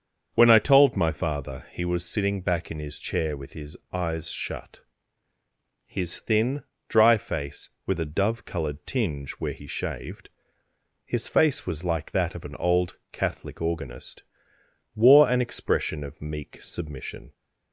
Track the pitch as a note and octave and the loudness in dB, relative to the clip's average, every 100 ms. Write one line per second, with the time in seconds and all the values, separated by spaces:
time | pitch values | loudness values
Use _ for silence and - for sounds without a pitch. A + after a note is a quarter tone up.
0 | _ _ _ - A#2+ A2 - C#3 C#3 G#2+ | _ _ _ 4 6 6 6 6 6 4
1 | E2 D#2 E2 D2 C#2+ C2+ - - F2 F2 | 0 0 -2 -2 -6 -10 -12 -4 -2 0
2 | - A2 G2 G2 F#2 E2+ - D#2 D2+ - | 0 0 0 -2 -2 -2 -4 -8 -6 -8
3 | - F2+ D#2+ C#2+ C2+ E2 D2 D#2+ _ F2+ | -4 -2 -2 -4 -8 -10 -12 -14 _ -4
4 | F2 E2 D#2+ - - C2+ - - _ _ | -2 -4 -6 -8 -8 -8 -10 -20 _ _
5 | _ _ _ _ _ _ _ _ _ - | _ _ _ _ _ _ _ _ _ -4
6 | F2 - - G#2+ A#2+ C#3 _ _ _ A2 | -2 -2 2 0 2 -4 _ _ _ 4
7 | A2+ A2+ - D#2+ C#2+ - - _ - E2+ | 6 4 0 -4 -4 -10 -14 _ -4 -2
8 | D#2 D#2 G2+ A#2 - F#2 D2+ D2 - C3 | -2 0 0 -2 -6 -4 -4 -4 -4 -2
9 | G2 C#2+ C#2 - D2+ C#2 C#2+ - E2+ B1+ | -2 -2 -8 -6 -6 -6 -10 -6 -6 -6
10 | C2 F2 - _ _ _ _ _ _ _ | -8 -12 -16 _ _ _ _ _ _ _
11 | _ A#2 - C#3 D#3 - - D#2 F2 E2 | _ -4 0 2 2 0 -4 -4 -2 -2
12 | - F#2+ F2 E2+ D2+ C#2+ F2 F2+ F2+ - | -2 -2 -2 -4 -10 -2 2 2 2 -8
13 | _ - F2+ - D2+ - E2 E2 C#2 B1 | _ -4 -4 -4 -12 -4 -2 -2 -6 -8
14 | - - _ _ _ _ _ _ _ G#2+ | -10 -10 _ _ _ _ _ _ _ 2
15 | A#2 D3 B2 B2 B2 - - D#2+ - D2+ | 8 8 6 2 0 -4 0 0 0 -6
16 | C#2+ - D2+ D2+ D2+ - - - D#2 C#2 | -8 -6 -6 -6 -8 -12 -8 -6 -6 -8
17 | - G#1 A1+ _ _ _ _ | -10 -12 -16 _ _ _ _